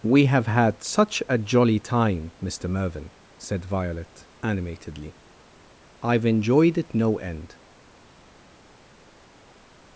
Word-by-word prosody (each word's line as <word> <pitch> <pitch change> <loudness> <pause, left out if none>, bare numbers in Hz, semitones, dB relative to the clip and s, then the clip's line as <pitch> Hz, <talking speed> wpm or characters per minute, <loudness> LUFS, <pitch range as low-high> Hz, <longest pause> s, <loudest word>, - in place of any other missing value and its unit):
"We 135 +6 +6
have 130 -3 +2
had 110 -1 +2
such 210 +1 +1
a 125 - +3
jolly 115 0 +3
time, 100 -9 -1
Mister 95 -1 -6
Mervyn," 95 -1 -5 0.3
said 100 -4 -7
Violet, 90 -3 -7 0.2
animatedly. 85 -7 -7 0.8
"I've 120 0 +1
enjoyed 125 - +4
it 165 - -4
no 110 -1 +1
end." 85 -2 -12
110 Hz, 100 wpm, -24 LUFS, 90-120 Hz, 0.8 s, We